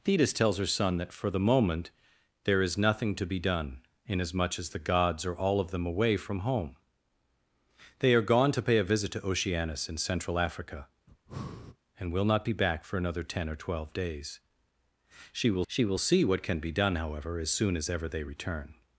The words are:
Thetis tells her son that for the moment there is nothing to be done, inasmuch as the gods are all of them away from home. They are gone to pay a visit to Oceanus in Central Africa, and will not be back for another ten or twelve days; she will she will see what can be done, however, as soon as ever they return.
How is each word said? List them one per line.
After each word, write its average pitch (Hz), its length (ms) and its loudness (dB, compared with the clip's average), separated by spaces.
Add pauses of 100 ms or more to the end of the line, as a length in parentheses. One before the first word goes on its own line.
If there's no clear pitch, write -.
Thetis 165 300 4
tells 107 240 2
her 98 80 0
son 92 320 0
that 87 160 -4
for - 160 -4
the 98 100 0
moment 98 520 4 (540)
there 98 160 4
is 87 160 0
nothing 107 380 2
to 98 100 -2
be 92 120 -4
done, 82 440 0 (260)
inasmuch 90 500 0
as 87 120 -8
the 90 100 -8
gods 87 460 2
are 87 120 -4
all 98 220 2
of 90 100 -2
them 87 160 -4
away 98 320 2
from 98 220 -6
home. 98 360 -2 (1200)
They 127 160 6
are 117 60 6
gone 120 320 4
to 117 100 -2
pay 117 140 4
a 104 60 4
visit 98 280 0
to - 140 -8
Oceanus 85 600 -2
in 82 100 -8
Central 87 420 -2
Africa, 87 480 -4 (1120)
and 87 120 -4
will 92 120 2
not 107 200 2
be 117 80 -2
back 87 320 0
for - 140 -6
another 87 240 -2
ten 82 260 -4
or 78 80 -4
twelve 80 380 -6
days; 82 460 -8 (920)
she 117 200 0
will 90 140 0
she 120 180 0
will 95 140 0
see 175 260 2
what 95 180 2
can 87 160 -2
be 80 140 -6
done, 95 240 2
however, 80 420 -4
as 80 140 -4
soon 98 240 0
as 78 120 -4
ever 82 200 -4
they 78 160 -4
return. 71 500 -8 (240)